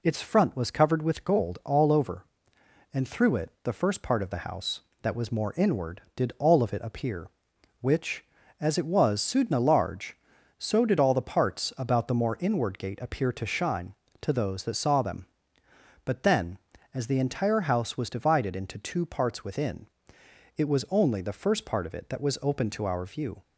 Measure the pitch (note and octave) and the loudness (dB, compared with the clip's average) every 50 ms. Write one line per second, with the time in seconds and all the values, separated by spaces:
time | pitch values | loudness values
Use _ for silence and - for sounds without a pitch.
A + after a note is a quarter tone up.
0 | - E3+ - - - - - A3 F#3+ - - C3+ A#2+ - - - D#3 D3+ E3 D#3+ | 0 0 -2 -2 -10 2 4 4 4 4 0 -4 -4 -4 4 4 4 4 4 0
1 | D3+ D#3+ D#3 - _ - G3 G3+ F2 E2+ F2+ - _ - C#3+ D3 D#3 D3 D3 D3+ | 0 -2 -2 -2 _ 0 0 0 0 -2 -6 -10 _ 0 2 4 4 6 4 4
2 | C#3 - F2 F2+ - _ _ _ _ _ _ _ _ _ _ _ _ _ - - | 2 0 -6 -10 -12 _ _ _ _ _ _ _ _ _ _ _ _ _ -4 -4
3 | C3+ - - - A#3+ A#3 C#3+ F#2+ D#2+ - _ _ _ B2 A#2+ - - F#3+ F#3+ - | -4 -4 0 2 2 2 4 0 -2 -6 _ _ _ -6 -2 0 0 0 0 -2
4 | - - B2 G#2+ G2 F#2+ F#2+ F2+ - - F2+ F#2 - - - - _ _ _ _ | 0 0 0 0 0 -2 -4 -6 -6 -8 -10 -6 -8 -8 -8 -8 _ _ _ _
5 | - A2+ G2 A#2 A#2 G2+ A#2 A2 G#2+ G#2 - - G3 G#3+ C#3+ G2 E2+ E2 F2+ - | -4 -2 -2 -2 -4 -2 -2 -2 -2 -2 0 0 0 2 2 -2 -4 -6 -8 -12
6 | _ _ _ - B2+ A#2+ - _ C#3 D#3 E3+ C#3+ A#2+ - - G2 - A2+ - - | _ _ _ -4 -4 -4 -2 _ 6 6 6 6 6 0 -2 -6 -6 -8 -8 -6
7 | - B2+ G2+ F2 D#2+ - _ _ _ _ _ _ _ _ _ _ - B2+ D3+ E3 | -6 -4 -4 -6 -8 -12 _ _ _ _ _ _ _ _ _ _ 2 2 2 2
8 | - - - - _ _ _ _ _ _ _ _ D3+ D#3 D3+ F3 C#3+ D#3+ F3+ G3+ | 0 -8 -10 -10 _ _ _ _ _ _ _ _ -2 0 0 0 -2 2 4 4
9 | C#3+ A2 G#2 G#2 - - - C4 C4 - D#3 B2 A#2+ C#3+ D#3 B2 F2 F2 F2 G2 | 4 4 4 0 -4 -2 0 0 0 2 0 2 4 4 4 4 4 0 -4 -10
10 | - - - _ _ _ _ _ _ _ _ _ - - - G#3+ A#3+ G#3+ G3 D3+ | -12 -14 -16 _ _ _ _ _ _ _ _ _ -4 0 2 2 4 4 4 4
11 | C#3 C3 B2+ B2+ - - - F3 C3+ G2 - - - - - - B2+ A#2 B2+ A#2 | 4 4 4 0 -2 0 0 2 2 2 0 -4 -10 -10 -6 -8 -2 0 0 0
12 | A2+ - A#2+ A#2+ A#2 A2+ A2 - E3+ G3 A3+ E3+ A#2+ G2 F#2 _ - F#2+ G2 - | 2 2 0 2 2 0 -2 -2 -2 -2 0 0 -2 -2 -4 _ -8 -8 -6 -8
13 | A#2+ - - - C3+ B2+ A#2+ - A#2 G2+ - - F3+ D#3+ A2+ F2 F2 G2 G2+ _ | -10 -10 -4 -2 -2 -2 -2 -4 -6 -6 -4 -2 -2 -2 -2 -4 -6 -10 -14 _
14 | _ _ _ - - - C#3 B2+ G#2+ G2 F#2+ F#2+ - - G#2 - - D3+ C#3+ C#3 | _ _ _ -6 -4 -2 0 0 0 -2 -4 -4 -6 -6 -6 -2 0 2 2 2
15 | A#2 F#2+ F2 F2+ F#2 _ _ _ _ _ _ _ _ _ _ _ _ _ _ _ | 2 -2 -6 -10 -12 _ _ _ _ _ _ _ _ _ _ _ _ _ _ _
16 | _ - - - - G3+ F3+ A#2 E2+ E2+ F#2 - _ _ - - _ _ - C3 | _ -6 -6 0 2 2 4 4 0 -4 -8 -14 _ _ -20 -20 _ _ -8 -8
17 | A#2 A#2 C3+ C3 C3 B2+ - - G3 G#3 A3 A3 F3+ D3 B2+ A#2+ A#2 - - - | -2 0 0 0 0 0 -2 0 0 2 2 2 2 2 2 2 0 -2 -4 -6
18 | A#2+ - - A#2 - D#3 D#3+ D3 A2 G2 F2+ F#2+ F#2+ - - G#2 - - - F3+ | -6 -4 -6 0 2 2 2 4 2 -2 -4 -6 -8 -8 -10 -12 -12 -6 -4 -4
19 | E3+ - - - B2+ A#2+ - - - G2 - - D3+ A#2+ D#2 - - _ _ _ | -4 -4 -2 -2 -2 -2 -2 -6 -10 -6 -4 -2 -4 -4 -4 -8 -14 _ _ _
20 | _ - - _ - - - - _ _ _ - D3+ D3 D3 C3+ - - F#3 G#3 | _ -20 -20 _ -20 -20 -20 -20 _ _ _ -4 0 0 0 0 0 0 2 2
21 | G3+ C#3 A2 F#2+ F2+ G2+ - - - G3 G#3+ G#3 - - - G#2 F2 F#2+ - E2 | 2 2 2 0 -4 -6 -8 -2 -2 -2 -2 0 -2 -2 -2 -2 -2 -4 -8 -10
22 | - _ C3 - C#3+ C#3+ C3+ - - C#3+ C#3 - B2 G#2 - - G#2+ F#2+ F2+ F2+ | -8 _ -8 -4 -2 -4 -4 -2 -2 -4 -2 0 -2 -4 -2 -4 -4 -2 -2 -4
23 | F2+ F#2+ - D3+ D3+ A2+ F2+ F#2+ _ _ _ | -6 -8 -8 -8 -8 -8 -8 -12 _ _ _